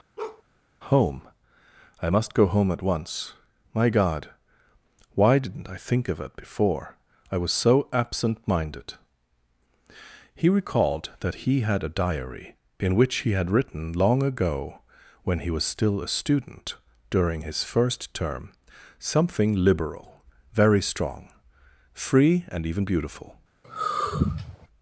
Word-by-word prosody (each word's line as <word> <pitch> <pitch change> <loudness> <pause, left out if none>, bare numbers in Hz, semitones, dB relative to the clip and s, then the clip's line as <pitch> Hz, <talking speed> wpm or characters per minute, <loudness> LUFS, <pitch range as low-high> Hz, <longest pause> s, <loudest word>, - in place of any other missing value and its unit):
"Home, 110 - +2 0.7
I 85 - -1
must 105 +4 +1
go 105 - +6
home 100 0 +2
at 85 - -4
once! 90 -3 -3 0.4
My 115 +1 +3
God. 90 -10 +1 0.8
Why 110 +7 +6
didn't 130 -10 -6
I 95 - -10
think 125 0 -2
of 90 - -3
it - - -10
before. 100 -6 -2 0.3
I 95 - -1
was 85 -1 0
so 130 +4 +4
absent 115 -2 -1
minded." 80 -6 -3 1.4
He 165 - +3
recalled 195 0 +1
that - - -5
he 130 +1 +2
had 105 -4 0
a 80 +1 -6
diary, 75 -10 -4 0.2
in 95 -1 +1
which 125 +3 +4
he 115 - 0
had 95 -2 -1
written 85 - -1
long 100 +10 +3
ago, 90 - -2 0.4
when 90 -3 -1
he 85 - -4
was 80 -2 0
still 100 -2 0
a - - -8
student, 145 -3 -2 0.3
during 85 -4 +1
his 80 -1 -3
first 120 +1 0
term, - - -6 0.4
something 150 -10 +1
liberal, 90 -5 0 0.3
very 105 -2 +5
strong, - - -4 0.6
free 165 +7 +4
and 85 -2 -6
even 85 +5 -2
beautiful. 85 -6 -5
100 Hz, 130 wpm, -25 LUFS, 85-120 Hz, 1.4 s, go